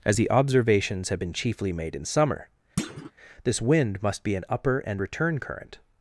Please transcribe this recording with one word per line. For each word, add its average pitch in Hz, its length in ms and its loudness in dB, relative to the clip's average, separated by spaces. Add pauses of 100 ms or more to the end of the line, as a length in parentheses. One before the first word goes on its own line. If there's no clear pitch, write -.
As 107 140 2
the 110 160 2
observations 113 760 4
have 92 100 -2
been 87 160 -6
chiefly 104 400 -2
made 80 220 -4
in 71 100 -8
summer, 147 440 0 (920)
this - 180 0
wind 117 400 2
must 101 220 -2
be 101 120 0
an 92 140 -6
upper 127 300 0
and 101 220 -4
return 156 400 -2
current. - 400 -12 (220)